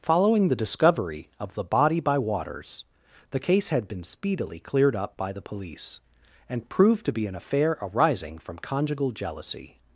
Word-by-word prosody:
Following 195 +5 +4
the - - +2
discovery 105 - +2
of 100 -2 -9
the - - -4
body 150 - +3
by 145 -3 +1
Waters 105 -7 -2 0.4
the 135 - -2
case 185 +9 +3
had 115 -5 0
been 95 -4 -9
speedily 190 - -2
cleared 140 +5 +2
up 100 0 -5
by 95 0 -5
the 100 0 -11
police 95 -12 -6 0.5
and 120 -2 -6
proved 215 +2 +4
to - - 0
be 110 -1 -2
an 95 - -9
affair 150 - 0
arising 100 - +1
from 85 +1 -13
conjugal 140 - -2
jealousy. 105 - -4
130 Hz, 170 wpm, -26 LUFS, 95-160 Hz, 0.5 s, Following